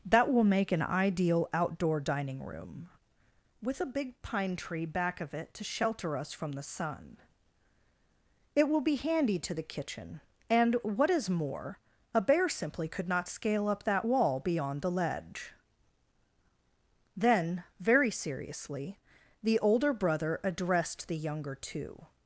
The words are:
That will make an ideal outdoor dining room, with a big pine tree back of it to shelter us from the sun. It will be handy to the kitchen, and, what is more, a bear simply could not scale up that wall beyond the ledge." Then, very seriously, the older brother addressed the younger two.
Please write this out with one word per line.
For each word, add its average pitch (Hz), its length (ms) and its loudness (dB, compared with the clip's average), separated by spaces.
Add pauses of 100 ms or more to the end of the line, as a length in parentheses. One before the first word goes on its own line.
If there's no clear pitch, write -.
That 220 260 6
will 240 120 6
make 196 280 4
an 165 100 2
ideal 175 720 2
outdoor 160 460 0
dining 139 440 -4
room, 92 460 -12 (720)
with 254 180 -6
a 285 160 -4
big 269 280 -6
pine 190 320 -2
tree 165 300 -4
back 175 360 -4
of 151 120 -8
it 151 200 -8
to - 100 -12
shelter 202 540 -2
us 139 160 -6
from 147 200 -6
the 139 100 -8
sun. - 540 -8 (1400)
It 285 120 6
will 302 140 2
be 302 140 2
handy 277 440 0
to - 140 -6
the 160 100 -4
kitchen, 139 580 -10 (280)
and, 233 320 4
what 220 300 2
is 302 180 2
more, 147 480 -2 (380)
a 226 60 6
bear 277 280 4
simply 160 380 -4
could 170 200 -6
not 180 220 0
scale 214 400 -2
up 208 160 0
that 196 220 0
wall 220 360 2
beyond 147 440 -2
the 180 80 0
ledge." 175 600 -4 (1700)
Then, 180 440 4 (180)
very 233 300 4
seriously, 143 880 -8 (440)
the 220 180 4
older 240 340 6
brother 160 480 2
addressed 175 680 0
the 165 80 -2
younger 151 380 -4
two. - 520 -8 (200)